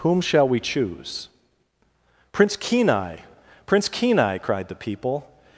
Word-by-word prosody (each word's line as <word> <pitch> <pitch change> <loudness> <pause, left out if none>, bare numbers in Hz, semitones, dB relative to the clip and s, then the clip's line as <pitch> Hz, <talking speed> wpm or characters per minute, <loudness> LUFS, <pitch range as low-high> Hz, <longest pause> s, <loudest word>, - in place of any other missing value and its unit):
Whom 175 +2 +2
shall 155 -5 +4
we 125 -2 +1
choose?" - - -4 1.0
"Prince 205 0 +4
Kenai! 195 - +1 0.5
Prince 200 +1 +3
Kenai!" 220 - +2
cried 95 0 -4
the 95 - -10
people. 125 +8 -6
145 Hz, 120 wpm, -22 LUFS, -, 1.0 s, shall